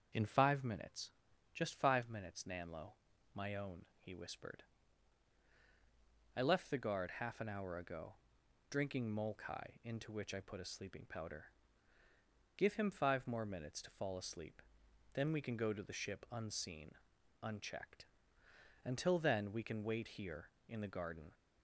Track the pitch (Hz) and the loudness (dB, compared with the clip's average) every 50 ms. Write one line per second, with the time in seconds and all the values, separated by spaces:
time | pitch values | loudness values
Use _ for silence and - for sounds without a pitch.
0 | _ _ - 113 107 - - - 135 139 143 139 135 120 104 - - - - - | _ _ 0 2 2 6 8 8 8 8 6 2 0 -2 -2 -2 -6 -8 -8 -10
1 | - - _ _ _ _ - _ _ _ - - 165 - - - - 139 131 127 | -10 -10 _ _ _ _ -20 _ _ _ -4 -2 -2 -2 0 4 6 6 6 6
2 | 117 117 113 107 95 82 - - - 95 90 90 87 82 82 80 80 101 - _ | 2 0 -6 -6 -6 -6 -8 -8 -6 -4 -2 -2 -2 -4 -6 -8 -8 -10 -14 _
3 | _ _ _ _ _ _ - 101 98 101 101 101 101 98 87 85 85 - _ - | _ _ _ _ _ _ -6 -4 -2 -2 -2 -2 -2 -4 -6 -10 -12 -18 _ -16
4 | - 92 92 90 90 - - - - - - - - - - _ _ _ _ _ | -12 -10 -8 -8 -8 -8 -10 -10 -10 -12 -12 -12 -16 -20 -20 _ _ _ _ _
5 | _ _ _ _ _ _ _ _ _ - - - - - - - - - _ - | _ _ _ _ _ _ _ _ _ -20 -20 -20 -20 -20 -20 -20 -20 -20 _ -20
6 | - - - - - - - 120 127 143 180 185 - - 147 127 117 113 101 95 | -20 -20 -20 -20 -20 -6 0 4 6 6 6 6 4 0 -2 0 2 2 2 2
7 | 90 87 - - 120 117 - - 113 110 101 101 95 92 87 87 90 - 90 80 | 0 -2 -2 -4 -4 -4 -2 -4 -4 -2 -2 -2 -2 -2 -4 -4 -4 -6 -6 -6
8 | 85 101 - - - - - - _ _ - _ _ _ - 143 143 135 - 131 | -6 -8 -12 -16 -20 -20 -20 -20 _ _ -20 _ _ _ 0 0 2 2 0 0
9 | 120 110 104 107 107 110 107 - - - - - - - - - - 117 117 110 | 0 2 0 0 0 0 -2 -4 -6 -6 -4 -4 -6 -10 -14 -10 -6 -4 -4 -4
10 | - - 107 107 98 - - 98 95 - - 92 90 - - - 98 95 - - | -4 -4 -4 -4 -4 -2 -4 -4 -4 -4 -8 -6 -6 -6 -6 -8 -8 -8 -8 -10
11 | 87 - - 82 80 85 76 78 - - - - _ _ _ _ _ - - - | -10 -8 -6 -6 -4 -4 -6 -10 -10 -14 -20 -20 _ _ _ _ _ -20 -20 -20
12 | - - - - _ _ _ _ - _ _ - 180 208 - - 214 202 - - | -20 -20 -20 -20 _ _ _ _ -20 _ _ 4 4 4 6 4 0 0 2 4
13 | 143 139 135 131 123 123 117 113 110 104 98 87 76 76 - - - - - - | 6 6 6 4 2 0 0 0 0 0 -2 -4 -4 -6 -8 -8 -10 -10 -4 -2
14 | 104 95 92 90 90 - - 87 80 - - - - - - - - - - - | -2 0 0 -2 -4 -6 -6 -8 -10 -10 -12 -16 -20 -20 -20 -20 -20 -20 -20 -20
15 | - - - 131 143 156 160 151 135 - 120 110 117 107 107 101 95 - 110 - | -20 -6 -2 0 2 2 2 0 0 -2 0 2 2 2 2 0 -4 -6 -4 -4
16 | - - 98 95 - - 117 117 113 104 - - - - 85 78 76 - - - | -4 -4 -4 -6 -8 -6 -4 -4 -4 -2 -2 -4 -4 -4 -6 -10 -12 -14 -16 -18
17 | - - _ _ _ - - _ - 110 107 101 - - - - - - - - | -20 -20 _ _ _ -20 -16 _ -4 -4 -4 -4 -6 -6 -6 -6 -8 -10 -16 -20
18 | - - - _ _ - _ - - - - - - - - - - - 131 120 | -20 -20 -20 _ _ -20 _ -20 -20 -20 -20 -20 -20 -20 -20 -8 -4 -2 -2 2
19 | - 180 180 170 156 151 120 104 101 101 101 117 110 - 113 110 104 113 110 117 | 4 6 6 6 6 6 6 6 4 2 0 -2 -2 0 -2 0 2 2 0 0
20 | 110 - - - 104 87 78 73 - - _ _ _ - 117 110 104 98 - 92 | 0 -4 -6 -6 -4 -4 -4 -6 -8 -14 _ _ _ -8 -4 -4 -4 -2 -2 -2
21 | 87 85 85 80 76 85 - _ _ _ _ _ | -2 -2 -4 -6 -10 -14 -16 _ _ _ _ _